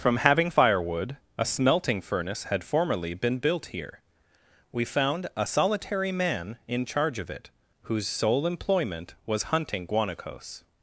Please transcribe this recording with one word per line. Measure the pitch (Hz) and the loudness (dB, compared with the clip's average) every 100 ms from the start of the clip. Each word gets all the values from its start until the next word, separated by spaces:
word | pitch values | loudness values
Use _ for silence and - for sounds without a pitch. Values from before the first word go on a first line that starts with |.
From | 131 117 | 4 6
having | 143 147 | 6 6
firewood, | 170 156 123 95 85 85 107 143 _ - | 4 6 6 4 0 -2 -2 -8 _ -4
a | 113 | -2
smelting | - 131 175 - 101 | 2 4 4 0 -4
furnace | - 92 87 101 | -2 -2 -2 -6
had | - 98 | -2 -4
formerly | - 151 170 101 85 | 0 0 0 -2 -2
been | 87 120 127 | -2 -2 0
built | 147 170 - | -2 -2 -6
here: | - 76 - _ _ _ _ _ _ _ | -10 -10 -14 _ _ _ _ _ _ _
we | 123 | -4
found | 117 143 135 165 180 | -2 0 0 -2 -6
a | - | -4
solitary | 101 - 185 208 - 196 190 | 0 2 2 0 -2 -2 -2
man | 185 180 107 87 117 - | 0 0 0 -6 -10 -4
in | 123 | -4
charge | 123 147 156 117 | -2 0 0 -2
of | 80 | -6
it, | 73 - _ _ _ | -10 -12 _ _ _
whose | - 110 101 | -2 -2 -2
sole | - 110 127 | 0 2 2
employment | 165 175 - 190 123 82 90 - | 0 -4 0 0 0 -4 -8 -14
was | - 110 - | -4 -2 0
hunting | 160 160 98 87 | 0 0 -6 0
guanacos. | 107 104 85 - - - - _ _ | 0 0 -4 -10 -12 -14 -16 _ _